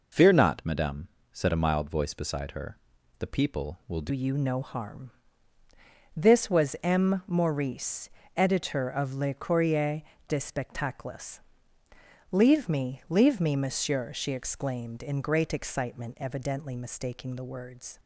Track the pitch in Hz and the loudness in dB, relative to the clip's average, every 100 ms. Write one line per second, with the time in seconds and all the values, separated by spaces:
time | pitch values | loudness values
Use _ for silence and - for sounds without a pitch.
0 | _ - 180 175 92 - 82 80 76 69 | _ 8 8 10 6 4 -4 0 -2 -4
1 | - _ _ - 92 82 80 76 73 78 | -12 _ _ -2 0 2 2 2 0 -2
2 | 73 - - 73 71 - 71 - _ _ | -2 -4 -6 -6 -6 -8 -10 -14 _ _
3 | _ _ - - 139 - 71 90 - 82 | _ _ -6 -2 -2 -2 -6 -10 -6 -6
4 | 76 135 131 139 135 127 127 127 104 110 | -4 -4 -2 0 -2 -2 -4 -8 -8 -12
5 | 127 _ _ _ _ _ - - - - | -18 _ _ _ _ _ -20 -20 -20 -20
6 | _ - 202 233 - 175 147 - 180 185 | _ 2 6 6 4 2 2 -2 0 2
7 | 190 190 185 175 170 143 139 127 - - | 2 0 0 0 2 0 -2 -4 -8 -10
8 | - - - - 185 185 - 143 127 143 | -14 -20 -10 0 2 2 -2 -2 -2 -2
9 | 139 135 139 135 - 170 165 156 147 156 | -4 -2 -4 -4 0 2 2 2 0 -4
10 | - _ - 143 - - 131 - 139 - | -10 _ -4 -4 -2 -8 -6 -6 -6 -6
11 | - - - - - _ _ _ _ - | -14 -12 -16 -18 -20 _ _ _ _ -20
12 | - - - 185 240 302 - 147 127 131 | -20 -20 -4 4 6 6 2 -2 -2 -8
13 | - 170 269 226 160 139 139 - - 135 | -2 4 4 4 0 0 -2 -4 -2 -2
14 | 117 - - 131 - - 139 123 117 117 | -4 -6 -6 -6 -8 -6 -4 -4 -8 -10
15 | 139 139 143 156 160 143 - - 123 - | -6 -4 0 0 0 -4 -6 -6 -6 -8
16 | 117 - 135 131 127 139 151 123 123 - | -12 -8 -6 -4 -4 -6 -6 -8 -8 -8
17 | 127 120 127 127 127 131 123 123 - - | -8 -8 -8 -8 -10 -10 -12 -16 -18 -20